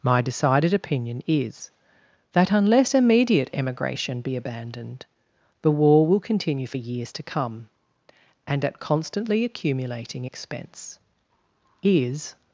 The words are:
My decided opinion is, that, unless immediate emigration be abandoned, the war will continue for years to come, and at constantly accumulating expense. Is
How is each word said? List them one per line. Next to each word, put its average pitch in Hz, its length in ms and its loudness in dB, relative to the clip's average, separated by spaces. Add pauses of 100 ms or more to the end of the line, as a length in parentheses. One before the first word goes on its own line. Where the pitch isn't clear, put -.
My 123 180 2
decided 135 520 2
opinion 123 540 -4
is, 143 420 -2 (640)
that, 185 200 4
unless 208 420 4
immediate 233 580 4
emigration 131 720 -4
be 131 140 -4
abandoned, 117 720 -10 (560)
the 156 100 4
war 151 340 6
will 190 140 4
continue 147 480 -2
for 135 100 -8
years 120 380 -6
to 151 100 -12
come, 117 440 -6 (800)
and 143 180 -2
at - 160 -4
constantly 208 640 -2
accumulating 127 840 -6
expense. - 760 -14 (840)
Is 151 540 0 (180)